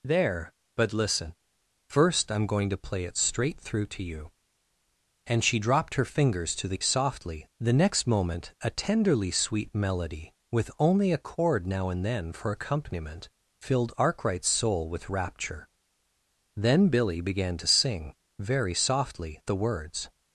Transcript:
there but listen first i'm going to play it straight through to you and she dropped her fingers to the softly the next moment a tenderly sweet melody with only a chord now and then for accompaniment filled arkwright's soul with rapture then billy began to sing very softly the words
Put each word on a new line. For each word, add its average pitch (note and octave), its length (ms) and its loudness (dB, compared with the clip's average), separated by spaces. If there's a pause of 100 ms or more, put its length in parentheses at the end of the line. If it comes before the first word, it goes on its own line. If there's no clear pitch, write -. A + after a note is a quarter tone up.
there B2+ 480 0 (240)
but A2+ 180 2
listen G2+ 420 -2 (520)
first D#3+ 440 2
i'm G#2+ 160 2
going G2+ 240 0
to F#2+ 160 -6
play F#2 180 -4
it F2 120 -8
straight - 420 0
through G#2+ 280 -2
to - 160 -10
you D#2+ 280 -10 (960)
and A#2 160 2
she - 160 2
dropped B2+ 340 2
her - 220 -2
fingers G2 400 2
to - 120 -6
the F#2 120 -2
softly B2+ 680 -2 (120)
the A#2 140 4
next E3 340 4
moment F2+ 460 0 (100)
a A#2+ 80 -2
tenderly F#3 580 2
sweet - 460 -2
melody F2 580 -2 (180)
with A#2 280 0
only F#3 340 4
a D3+ 60 0
chord C#3+ 480 0
now F#2+ 220 0
and F2+ 140 -2
then F#2+ 300 -2
for - 180 -4
accompaniment F2 800 -6 (300)
filled B2 400 0
arkwright's A#2 500 0
soul F2+ 400 0
with E2+ 220 -6
rapture F2 580 -6 (880)
then C#3 320 6
billy A2 320 2
began F#2 380 -2
to - 80 -6
sing E2+ 480 0 (240)
very G#2 340 -2
softly F2 720 -2
the G2+ 100 0
words F#2+ 540 -4 (260)